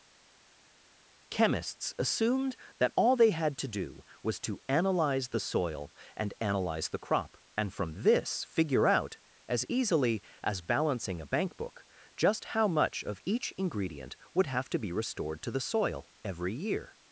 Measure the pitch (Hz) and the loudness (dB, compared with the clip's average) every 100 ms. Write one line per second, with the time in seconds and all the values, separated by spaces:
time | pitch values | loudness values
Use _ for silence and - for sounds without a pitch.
0 | _ _ _ _ _ - - _ _ _ | _ _ _ _ _ -20 -20 _ _ _
1 | - _ _ - 214 98 - - - - | -20 _ _ 2 4 4 -2 -8 -8 -2
2 | 131 - 226 262 269 - - - - - | -2 2 2 2 0 -4 -16 0 2 4
3 | 220 254 226 160 156 139 131 101 76 - | 4 6 6 6 -2 -2 -6 -4 -4 -8
4 | - - 110 104 - 101 - 143 190 180 | -20 -4 -2 -2 -4 -6 0 2 2 2
5 | 151 135 131 117 - 104 87 76 76 - | 2 0 0 -4 0 0 0 -2 -8 -14
6 | - - 104 - 110 101 90 80 - - | -16 -6 -6 -2 0 0 0 -2 -4 -6
7 | - 147 80 - - - 104 - 85 82 | 0 0 0 -14 -8 -4 -4 -2 -4 2
8 | 151 160 - - - - 160 123 139 170 | 4 4 0 -10 -4 -2 2 4 4 2
9 | 73 - - - - 117 127 247 233 160 | 0 -10 -20 -20 -4 -4 0 -2 2 2
10 | 123 110 - - - 95 85 123 156 123 | 2 0 -6 -6 -4 -4 -2 0 2 -2
11 | - 87 76 139 185 - 64 - - - | -4 -6 -2 -2 -2 -4 -8 -8 -20 -20
12 | - - 170 220 - 220 214 156 120 - | -20 2 2 2 -4 0 2 2 0 -2
13 | - 104 - 233 - - 190 107 92 73 | -6 -6 -4 -4 -4 -4 -2 -2 -2 -4
14 | 65 - - 175 156 131 - 156 107 90 | -12 -14 -4 0 0 -2 -2 -2 0 -2
15 | - - 78 78 - 123 - 220 156 71 | -4 -4 -4 -4 -4 -4 -2 0 0 -2
16 | - - 104 85 90 120 208 127 69 - | -10 -10 -8 -4 -4 -4 -4 -4 -6 -20
17 | _ | _